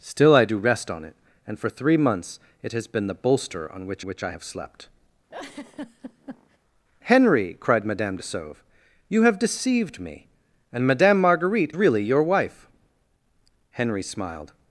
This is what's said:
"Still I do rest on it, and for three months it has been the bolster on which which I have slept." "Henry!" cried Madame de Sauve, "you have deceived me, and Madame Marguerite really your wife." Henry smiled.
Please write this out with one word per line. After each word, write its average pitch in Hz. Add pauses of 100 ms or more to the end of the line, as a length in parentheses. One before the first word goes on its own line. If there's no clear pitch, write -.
"Still 151
I 127
do 107
rest 110
on 82
it, 78 (300)
and 107
for 117
three 156
months 113 (240)
it 113
has 113
been 104
the 95
bolster 120
on 95
which 95
which 92
I 90
have 82
slept." - (2000)
"Henry!" 185
cried 110
Madame 104
de 85
Sauve, 78 (460)
"you 220
have 226
deceived 240
me, 78 (400)
and 123
Madame 185
Marguerite 180
really 151
your 131
wife." 160 (1000)
Henry 110
smiled. 82 (180)